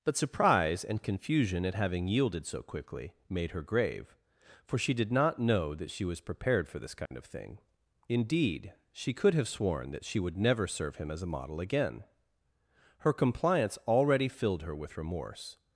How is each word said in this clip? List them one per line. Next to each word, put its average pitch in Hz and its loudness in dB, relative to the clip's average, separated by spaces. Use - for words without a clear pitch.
But - 0
surprise 101 4
and 107 -2
confusion 98 2
at 92 0
having 90 0
yielded 98 2
so 64 -6
quickly - -8
made 87 -2
her 87 -4
grave, 78 -2
for - -2
she 139 0
did 117 0
not 143 2
know 98 4
that 82 -8
she - -4
was 87 -2
prepared 92 0
for - -10
this - -10
kind - -10
of 60 -12
thing; 53 -12
indeed, 120 0
she - -6
could 196 4
have 139 2
sworn 71 -2
that 71 -8
she - -2
would 87 -2
never 113 4
serve 76 -6
him 78 -6
as 82 -6
a 90 -6
model 76 -6
again. 92 -2
Her 151 2
compliance 139 2
already 135 4
filled 98 0
her 80 -6
with 76 -8
remorse 78 -6